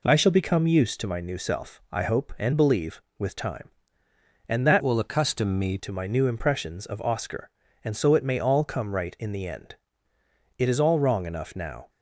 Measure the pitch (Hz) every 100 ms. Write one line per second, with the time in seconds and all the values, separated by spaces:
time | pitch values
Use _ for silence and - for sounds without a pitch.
0 | - 151 196 185 - 165 165 165 113 -
1 | 104 87 87 90 - 90 - - _ 87
2 | 98 117 - - 113 151 147 107 80 -
3 | _ _ 101 - 107 67 - _ _ _
4 | _ _ _ _ - 117 131 190 135 113
5 | - - 147 - 104 95 95 95 - 95
6 | 95 120 131 113 147 135 80 87 - 104
7 | 113 113 - - - _ _ _ 120 107
8 | 147 156 131 127 110 139 151 135 104 98
9 | 87 - 107 101 92 60 - - _ _
10 | _ _ _ _ _ - 127 127 151 165
11 | 131 104 87 82 76 95 82 58 - _